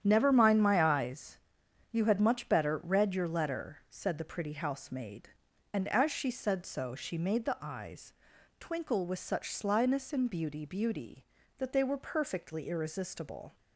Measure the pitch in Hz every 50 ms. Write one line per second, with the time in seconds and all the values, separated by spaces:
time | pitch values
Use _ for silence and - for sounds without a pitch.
0 | - 202 208 220 254 277 262 247 226 220 214 214 208 202 202 185 160 160 147 139
1 | 127 127 131 - - - - - _ _ _ _ _ _ _ _ _ _ - 226
2 | 214 226 202 180 208 220 226 - - - 202 165 147 151 156 - - 165 185 196
3 | 208 202 185 190 180 165 165 170 156 147 131 113 - - - - _ _ - -
4 | - 185 160 147 156 - - - 160 151 147 143 170 147 139 - - - 131 131
5 | 123 101 101 117 - - - _ _ _ _ _ _ _ - 196 190 - - 214
6 | 285 311 - - - 254 240 - - 214 190 180 - - - - 131 123 127 -
7 | - - 170 160 170 185 214 240 226 294 - - 147 151 135 117 104 85 87 -
8 | - - _ _ _ - - - - _ _ _ - - 330 339 320 - 254 196
9 | 180 175 185 - - - 226 - - - - - - 202 202 220 247 254 269 277
10 | - - - 262 254 233 - 165 160 151 147 151 151 143 180 196 220 233 202 160
11 | 117 - - 131 _ _ _ _ _ _ _ _ 262 254 - 269 269 254 277 -
12 | - - - 311 302 - - 170 - - 156 160 - - 175 165 156 160 - 196
13 | 185 - - - 156 143 - 65 - - _ _ _ _ _